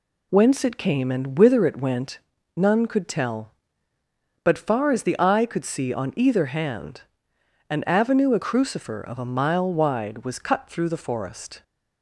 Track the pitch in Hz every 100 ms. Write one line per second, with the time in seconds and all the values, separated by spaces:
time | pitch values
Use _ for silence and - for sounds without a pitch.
0 | _ _ _ 190 233 269 247 - 185 143
1 | 131 131 135 135 226 254 160 - 139 123
2 | 135 - _ _ _ - 196 220 226 214
3 | 175 - 123 110 110 _ _ _ _ _
4 | _ _ _ _ - 160 - 226 294 247
5 | - - 180 208 233 190 - - 131 120
6 | 139 - 262 220 135 156 156 110 73 -
7 | - _ _ _ _ _ _ 147 - 180
8 | 233 269 277 214 - 240 269 - - 107
9 | - 120 123 127 143 175 185 165 151 123
10 | 104 110 127 - - - - - 170 165
11 | - 117 90 - - - _ _ _ _